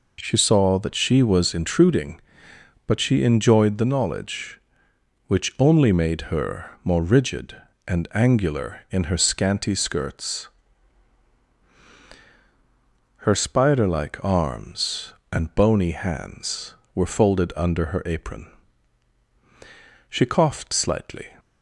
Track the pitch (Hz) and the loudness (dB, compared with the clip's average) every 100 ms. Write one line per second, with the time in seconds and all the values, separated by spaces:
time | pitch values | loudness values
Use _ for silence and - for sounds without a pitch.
0 | _ - - 113 - 104 95 95 98 - | _ -16 -4 -2 2 4 4 2 -2 -4
1 | - 127 120 92 87 85 80 - 180 113 | 2 2 4 2 2 -2 -4 4 4 4
2 | 73 - _ _ - - - _ - - | -6 -14 _ _ -20 -20 -20 _ -4 -2
3 | - 135 127 117 113 110 107 104 117 139 | 0 2 4 4 6 6 4 2 -2 -2
4 | 98 50 50 - - - _ _ _ _ | -4 -6 -10 -12 -14 -18 _ _ _ _
5 | _ _ _ 95 - - 135 160 127 87 | _ _ _ -2 -2 2 4 6 6 4
6 | 82 82 - 80 52 50 - - 90 87 | 2 -2 -4 -4 -4 -8 -14 -8 -2 0
7 | 85 127 123 58 - - _ _ - 87 | 4 2 2 -8 -12 -18 _ _ -4 -4
8 | 82 101 127 120 90 73 60 - _ 95 | -2 0 2 2 0 -4 -8 -12 _ -4
9 | 78 87 - - 95 101 - 95 - - | -2 -2 -2 0 -2 -2 -4 -4 -4 -4
10 | 67 - - - - _ _ _ _ _ | -6 -10 -10 -10 -14 _ _ _ _ _
11 | _ _ _ _ _ _ _ _ _ - | _ _ _ _ _ _ _ _ _ -20
12 | - - _ _ _ _ _ _ _ _ | -20 -20 _ _ _ _ _ _ _ _
13 | _ _ - 101 - 131 139 135 101 80 | _ _ -2 0 0 2 2 2 2 0
14 | 73 - 98 92 76 57 52 - - - | -4 -6 0 0 0 -6 -14 -8 -8 -8
15 | - _ _ 87 80 - 104 107 87 80 | -14 _ _ -4 -2 2 4 4 0 -2
16 | 95 71 50 - - - - - _ - | -6 -6 -10 -12 -10 -10 -14 -20 _ -4
17 | 87 - 104 95 87 - 87 85 82 92 | -4 2 2 2 -2 -2 -2 -2 -2 -6
18 | - 80 - 53 - _ _ _ _ _ | -6 -8 -8 -16 -18 _ _ _ _ _
19 | _ _ _ _ _ _ - - - _ | _ _ _ _ _ _ -20 -20 -20 _
20 | _ - 127 - 156 - - - - 76 | _ -2 0 2 0 -2 -6 -4 -2 -4
21 | - - - - _ _ | -8 -18 -18 -20 _ _